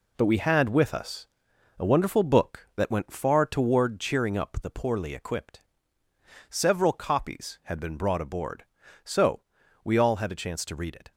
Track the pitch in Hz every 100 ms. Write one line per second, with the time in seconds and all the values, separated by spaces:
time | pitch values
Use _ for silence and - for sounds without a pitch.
0 | _ - 107 110 156 160 123 131 147 65
1 | - - - _ _ _ _ - 90 143
2 | 190 220 165 131 - - _ - - 107
3 | - - 131 151 151 - 120 127 123 104
4 | - 139 113 101 - - 90 - 127 113
5 | 80 65 - 120 - - _ _ _ _
6 | _ _ _ - _ - 175 185 180 -
7 | - 147 - - - - - 85 82 76
8 | 98 87 73 90 73 50 _ _ - -
9 | - - 143 58 _ _ _ _ 104 113
10 | 117 104 104 92 90 82 - 76 85 -
11 | -